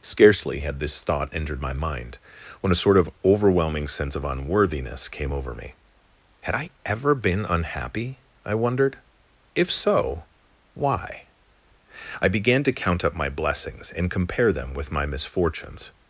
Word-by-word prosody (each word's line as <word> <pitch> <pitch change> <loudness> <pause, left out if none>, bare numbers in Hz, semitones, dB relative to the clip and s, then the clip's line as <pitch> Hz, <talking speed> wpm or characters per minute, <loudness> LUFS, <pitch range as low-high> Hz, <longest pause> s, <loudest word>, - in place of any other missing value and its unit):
Scarcely 95 -9 +6
had 70 -1 -6
this 75 -3 +1
thought 70 +1 -2
entered 75 -3 -5
my 65 -2 -5
mind 65 -4 -6 0.4
when 95 - +1
a - - +5
sort 95 +2 +6
of 85 -4 +4
overwhelming 90 -7 +3
sense 70 -1 -1
of 70 - -5
unworthiness 75 +1 0
came 70 -2 -6
over 65 -3 -6
me. - - -14 0.7
Had - - -4
I - - -3 0.2
ever 125 +8 +2
been 105 -5 -1
unhappy? 85 - -4 0.3
I 105 - -3
wondered. 125 +4 +1 0.6
If - - +3
so, - - +4 0.5
why? - - -3 1.0
I - - +5
began 110 +7 +3
to 135 - +3
count 90 -8 -1
up - - 0
my 75 -4 -2
blessings 70 - -3
and 90 +2 -3
compare 90 -1 +1
them 65 +2 -8
with 70 +3 -8
my 75 -2 -1
misfortunes. 70 0 -3
80 Hz, 155 wpm, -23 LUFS, 70-100 Hz, 1.0 s, Scarcely